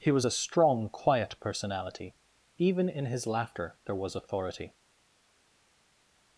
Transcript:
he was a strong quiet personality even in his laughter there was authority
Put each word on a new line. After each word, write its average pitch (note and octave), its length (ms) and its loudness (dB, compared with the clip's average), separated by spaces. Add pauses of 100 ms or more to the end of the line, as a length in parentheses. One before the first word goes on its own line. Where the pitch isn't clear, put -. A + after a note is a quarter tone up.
he D#3 100 4
was C3 140 4
a B2 80 4
strong C3 560 2
quiet A#2+ 540 0
personality F#2 760 -6 (420)
even F#3 300 2
in C#3+ 200 -4
his A#2+ 200 -4
laughter A2 580 -4
there G2+ 120 -4
was F#2+ 180 -4
authority F#2 580 -6 (1600)